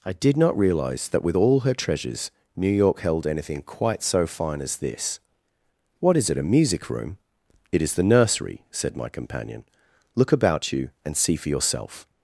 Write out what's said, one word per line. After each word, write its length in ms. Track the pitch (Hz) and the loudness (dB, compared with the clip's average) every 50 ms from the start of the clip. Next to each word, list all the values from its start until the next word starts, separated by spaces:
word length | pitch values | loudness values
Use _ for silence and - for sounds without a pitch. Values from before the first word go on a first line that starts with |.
| _ | _
"I 100 | 92 92 | -8 -6
did 240 | - - 139 139 | 2 2 2 4
not 200 | 151 160 - - | 4 2 2 2
realize 520 | - 101 92 87 78 67 64 64 65 - - | 2 2 2 2 0 -2 -4 -6 -6 -6 -2
that 140 | - - - | -2 0 0
with 140 | 85 82 | 2 2
all 240 | 92 101 120 135 135 | 4 4 4 4 4
her 140 | 120 135 127 | 2 0 -2
treasures 560 | - - - 80 71 - 62 57 - - - _ _ _ _ _ | -2 -2 -4 -4 -4 -4 -8 -8 -8 -10 -12 _ _ _ _ _
New 140 | 87 92 98 | -2 0 2
York 300 | 101 101 101 95 - - | 4 4 4 4 4 2
held 260 | - 87 80 82 76 | -2 -2 -2 0 -2
anything 360 | 78 78 78 76 - 76 71 | -2 -4 -4 -4 -6 -8 -8
quite 400 | - - - - 110 113 107 - | -8 -12 -6 -4 -2 -2 -2 -2
so 240 | - - - 92 85 | -4 0 0 0 0
fine 360 | 80 - - 85 78 76 71 | 0 -4 -6 -4 -4 -4 -6
as 160 | 67 65 - - | -6 -8 -8 -6
this. 420 | 76 65 53 - - - - - _ _ _ _ _ _ _ _ _ _ _ _ _ _ _ _ | -6 -6 -6 -6 -8 -8 -8 -10 _ _ _ _ _ _ _ _ _ _ _ _ _ _ _ _
What 160 | - 180 180 | 2 4 4
is 140 | 156 110 90 | 4 2 0
it, 80 | 73 65 | -2 -2
a 40 | |
music 480 | 71 85 110 151 165 120 90 69 - - | 0 4 4 4 4 4 0 -4 -4 -8
room?" 280 | 60 58 55 69 95 _ _ _ _ _ _ _ _ _ _ _ | -8 -6 -6 -10 -12 _ _ _ _ _ _ _ _ _ _ _
"It 100 | - 85 | 0 0
is 120 | 80 80 - | 0 0 0
the 100 | - 90 | 0 4
nursery," 600 | 98 117 123 117 104 - - - 50 50 - _ _ | 6 6 6 6 4 2 -4 -4 -8 -10 -14 _ _
said 240 | - - - 67 - | -8 -6 -6 -6 -6
my 120 | 64 60 58 | -6 -10 -8
companion. 560 | - - 62 - - 62 57 55 55 57 - _ _ _ _ _ _ _ _ _ _ | -8 -10 -10 -8 -8 -10 -8 -8 -12 -14 -16 _ _ _ _ _ _ _ _ _ _
"Look 160 | 117 131 - | 2 4 4
about 400 | 156 127 110 92 80 73 - - | 4 4 4 2 2 0 -2 -4
you 180 | - 65 65 - _ _ _ | -4 -4 -4 -6 _ _ _
and 120 | 73 76 | -8 -4
see 200 | - - - 82 | -2 0 0 0
for 140 | 71 - 73 | -2 0 -4
yourself." 580 | 71 65 - - - 60 50 50 - - - _ _ _ | -2 -2 -2 -2 -4 -4 -8 -12 -16 -20 -20 _ _ _